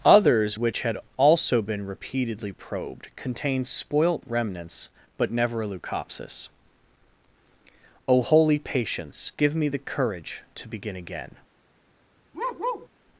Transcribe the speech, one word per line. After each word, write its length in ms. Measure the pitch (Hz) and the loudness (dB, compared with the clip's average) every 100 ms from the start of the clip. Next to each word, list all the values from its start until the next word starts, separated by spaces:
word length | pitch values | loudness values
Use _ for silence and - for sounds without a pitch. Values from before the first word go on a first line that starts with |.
Others, 540 | 147 202 170 117 107 | 8 8 6 4 2
which 280 | 107 117 - | 0 -2 0
had 140 | 120 107 - - | -2 -4 -8 4
also 440 | 143 165 - 120 | 4 6 2 0
been 240 | 101 101 | 0 -4
repeatedly 680 | 98 95 - 135 120 104 104 | -6 -8 -6 -4 -4 -4 -8
probed, 560 | 98 - 98 76 - - - | -10 -8 -6 -6 -10 -16 -10
contained 500 | 131 123 143 131 127 | -8 -4 -2 -2 0
spoilt 540 | - - 147 170 165 | -2 0 0 2 -2
remnants, 640 | - 117 113 90 85 - - _ _ - | -2 -2 -2 -4 -6 -8 -8 _ _ -2
but 140 | 117 | 0
never 300 | 120 120 117 | 2 0 0
a 60 | 107 | -4
Leucopsis. 800 | 95 - 92 73 - 53 - - _ _ _ _ _ _ _ _ _ _ _ _ _ _ _ - | -6 -4 -6 -6 -10 -8 -8 -8 _ _ _ _ _ _ _ _ _ _ _ _ _ _ _ 4
O 160 | 127 | 4
holy 380 | 120 156 156 151 | 6 6 6 2
patience, 720 | - 131 117 - 76 - - - | 0 -2 -2 -6 -6 -4 -6 2
give 180 | 147 | 2
me 140 | 156 151 | 2 -2
the 100 | 135 | -2
courage 640 | - - 123 90 78 - - | -6 -2 -2 -2 -10 -14 -14
to 120 | - 113 | -14 -10
begin 300 | 110 107 95 | -8 -6 -8
again! 420 | 87 82 67 - _ _ _ _ _ _ _ _ _ - 494 - 494 466 494 _ _ | -8 -10 -10 -16 _ _ _ _ _ _ _ _ _ -6 -6 -4 -4 -4 -10 _ _